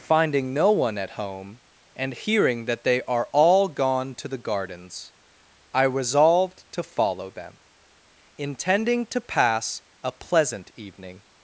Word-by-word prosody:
Finding 150 -5 +2
no 155 +10 +4
one 120 - +1
at 95 -1 -5
home, 100 +2 -10 0.3
and 130 -1 -5
hearing 125 - +1
that 120 0 -4
they 125 0 +2
are 120 -1 -2
all 180 +7 +6
gone 130 -3 -1
to 145 - -9
the 135 - -6
gardens, 95 -6 -7 0.6
I 130 - +4
resolved 145 +8 +3
to - - -4
follow - - -2
them, - - -15 0.8
intending 200 - 0
to 250 - -3
pass 110 - 0 0.2
a 130 - -3
pleasant 130 - -1
evening. 95 -3 -16
130 Hz, 135 wpm, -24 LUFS, 110-160 Hz, 0.8 s, all